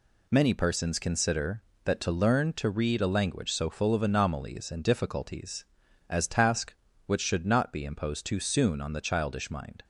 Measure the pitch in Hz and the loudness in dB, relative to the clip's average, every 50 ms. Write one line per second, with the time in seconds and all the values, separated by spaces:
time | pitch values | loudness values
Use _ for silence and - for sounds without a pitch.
0 | _ _ _ _ _ _ 123 135 147 131 95 - 90 87 82 - 85 85 80 - | _ _ _ _ _ _ 4 6 6 4 2 2 2 0 2 0 -2 -2 -4 -2
1 | - 87 85 - - 85 80 78 73 78 104 110 _ _ _ _ _ - 90 - | -2 -2 -2 0 0 0 0 0 -2 -2 -4 -8 _ _ _ _ _ -2 -2 0
2 | - - 85 87 101 110 123 135 147 160 160 - - 110 95 110 117 117 117 110 | 0 -2 0 2 4 4 4 2 0 -2 -2 -2 -2 -2 0 2 2 2 2 2
3 | 104 92 95 104 101 90 - 90 90 - - - 82 80 - - 104 107 113 107 | 0 2 2 2 2 0 -2 -4 -6 -6 -4 -2 -2 -4 -2 0 2 2 2 2
4 | 110 104 101 104 101 92 78 71 67 - - 107 - - 82 82 78 113 123 - | 2 2 4 4 2 2 0 -2 -6 -8 -8 -10 -10 -8 -8 0 2 2 2 2
5 | - - - 71 67 - - 78 82 - - - - _ _ _ _ _ _ _ | 0 -4 -2 -6 -6 -6 -10 -10 -10 -10 -12 -14 -14 _ _ _ _ _ _ _
6 | _ _ - 87 - - - - 113 113 117 - - - - _ _ _ _ _ | _ _ -2 -2 -2 0 2 4 4 4 4 0 -4 -8 -14 _ _ _ _ _
7 | _ - 101 95 - - 104 87 82 98 113 123 - - - 78 71 71 76 - | _ -2 -2 0 0 0 -2 0 2 2 2 2 2 0 -4 -6 -6 -6 -6 -4
8 | - 76 73 - - - 104 95 - - - 143 139 101 78 69 71 76 76 76 | -4 -4 -4 -6 -4 -4 -4 -2 -2 -2 0 2 2 2 2 -2 -4 -6 -6 -6
9 | - - 90 85 76 71 67 65 - - 76 71 - - - - - | -4 -2 -2 0 -2 -2 -4 -8 -8 -8 -8 -10 -10 -12 -16 -18 -20